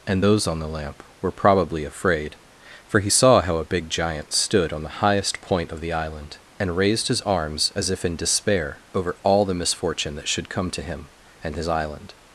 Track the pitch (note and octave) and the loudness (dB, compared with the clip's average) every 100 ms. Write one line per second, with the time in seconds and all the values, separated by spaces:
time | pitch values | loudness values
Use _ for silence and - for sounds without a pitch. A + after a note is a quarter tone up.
0 | - F#2+ G2+ G#2+ F#2 E2 D#2 D#2 D2 - | -2 2 4 4 2 -4 -6 -6 -8 -12
1 | - - F#2 - G#2 G2 D#2+ D#2+ D2 - | -20 -6 -6 4 6 6 4 -2 -6 -2
2 | F#2+ D#2+ D2+ - - - - - - G#2+ | 0 0 -2 -12 -20 -20 -20 -20 0 0
3 | G2 - C3 A2+ E2+ E2 D#2+ F2+ D#2+ E2+ | 2 6 8 6 4 -2 0 -4 -2 -4
4 | E2 D2+ D2+ - - G#2 D#2+ D2+ D#2 - | -2 -4 -4 -4 2 2 2 -4 -8 0
5 | G#2 G2+ - - - F#2 E2 D#2+ E2+ D#2+ | 2 2 -2 -8 -2 -2 -2 -8 -4 -4
6 | D#2 D2+ D2+ - - - F#2+ E2+ G2 A2 | -4 -8 -14 -18 -20 -4 -2 2 2 2
7 | - A#2+ G#2 F#2 D#2 D#2 - - F#2+ F#2 | 0 -2 2 0 0 -2 -2 -2 -2 -2
8 | F2+ E2 E2+ - - G2 C#2+ - - G2+ | -2 -2 -2 -2 0 0 -2 -10 -6 -4
9 | F2+ - G2 G2 G2 F2+ - - F2 D#2 | -4 -2 2 4 2 0 -2 -2 -4 -2
10 | D#2+ C#2+ - - E2 - F2+ - D2+ D2+ | -6 -6 -4 -6 -4 -4 -4 -4 -8 -10
11 | D2+ - - - E2 D#2 E2 D#2+ D2+ D2+ | -12 -20 -20 -10 -8 -4 -2 -2 -2 -8
12 | F#2+ - - | -16 -20 -20